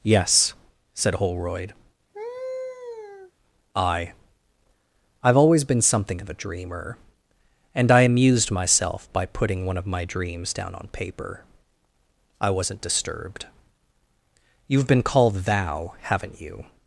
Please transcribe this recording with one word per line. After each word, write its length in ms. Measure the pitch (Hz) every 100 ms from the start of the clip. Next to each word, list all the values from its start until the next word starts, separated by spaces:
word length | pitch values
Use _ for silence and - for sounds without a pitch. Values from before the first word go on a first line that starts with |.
'Yes,' 500 | 104 107 87 - - - _ _ _
said 220 | - 107
Holroyd, 580 | - 98 87 87 90 95 - _ _ _ 415 453 508 523 523 523 508 494 453 415 403 370 _ _ _ _ -
'I. 380 | 90 85 85 - _ _ _ _ _ _ _ _ _ _
I've 160 | 123 127
always 260 | 156 165
been 180 | 139 123
something 400 | - 113 101 87
of 80 | 98
a 40 |
dreamer, 640 | - - 87 90 87 - 117 _ _ _ _ _ _ _ -
and 160 | 123
I 100 | 123
amused 480 | 127 120 131 120 -
myself 580 | 92 90 - 92 - -
by 120 | 92 92
putting 400 | - 107 92 92
one 120 | 92
of 80 | 98
my 200 | 90 87
dreams 480 | 92 87 85 87
down 200 | - 92
on 160 | 90 -
paper. 520 | - 90 - 90 - _ _ _ _ _ _ _ _ _ _
I 100 | 101
wasn't 300 | 95 90 98
disturbed.' 680 | 87 - - 80 - 101 - _ _ _ _ _ _ _ _ _ _ _ _
'You've 180 | 139 131
been 160 | 127
called 420 | - 139 117 98
thou, 500 | 98 101 87 76 85 -
haven't 380 | - 98 92 -
you?' 240 | 80 98 - _